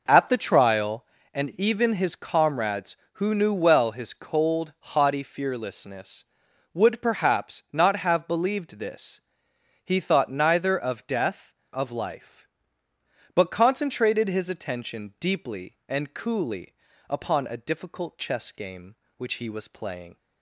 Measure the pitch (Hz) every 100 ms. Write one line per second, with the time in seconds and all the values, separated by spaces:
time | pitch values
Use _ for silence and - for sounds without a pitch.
0 | - 151 - 247 - 165 123 110 104 113
1 | _ _ _ 139 143 147 208 196 233 196
2 | 180 - - 165 156 135 107 101 - -
3 | _ - 208 214 208 202 165 151 117 110
4 | 113 - - 156 160 160 156 _ - 151
5 | 143 143 135 - 139 123 107 - 101 95
6 | - - - _ _ _ _ 165 226 226
7 | 233 214 151 110 - - _ 147 180 190
8 | 180 170 151 170 185 208 170 104 101 -
9 | - - _ _ _ _ _ _ - 185
10 | - 151 - 135 156 170 185 190 127 120
11 | - 127 139 - - _ _ 131 131 117
12 | 98 82 - - _ _ _ _ _ _
13 | _ _ _ - 175 - 240 262 285 -
14 | 220 214 208 185 180 175 - 123 117 113
15 | 104 _ 175 190 - 101 90 _ _ 139
16 | 147 - 233 226 139 98 - _ _ _
17 | _ 139 - 151 131 117 - 160 175 -
18 | 170 _ - 123 - - 98 92 90 _
19 | _ _ 123 - 117 107 - - 104 90
20 | 87 90 _ _